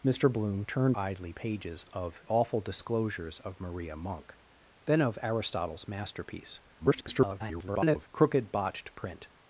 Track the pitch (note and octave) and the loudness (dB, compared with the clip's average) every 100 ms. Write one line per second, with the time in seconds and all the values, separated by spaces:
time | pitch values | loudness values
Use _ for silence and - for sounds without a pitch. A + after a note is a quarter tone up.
0 | C3 B2 C#3 A#2 G#2 G2 G2+ C3+ C3 A2+ | 4 6 6 4 0 0 -2 2 4 4
1 | G2 F#2+ F2 E2+ A#2 G#2 F2+ D#2+ - F#2+ | 0 -4 -8 -6 -4 -4 -4 -6 -6 -6
2 | F2 - - A2+ A#2 A2+ G2+ - - A2+ | -6 -8 0 2 2 -2 -2 -6 -2 0
3 | A2 G2+ E2 - G2+ F#2 F2+ F2 E2 D#2 | 0 -4 -8 -8 -10 -8 -8 -6 -8 -6
4 | F2+ E2+ - - - - _ _ - D#3 | -6 -8 -10 -20 -20 -20 _ _ 2 4
5 | C3+ G#2+ A#2 A2+ G#2+ F2+ E2+ D#2+ - G2+ | 4 0 -2 0 0 -2 -2 -4 -6 -6
6 | G2+ - - - - - - - E2 - | -4 -6 -10 -10 -8 -10 -12 0 2 2
7 | - - A2+ G2 A2 E2+ F#2 G2+ E3 D3 | 0 2 2 2 -6 -6 -2 2 4 2
8 | - - D3+ C#3 G#2+ G#2 F#2+ - - - | -2 2 4 4 0 -2 -2 -4 -12 -10
9 | G2 E2 - _ | -10 -10 -18 _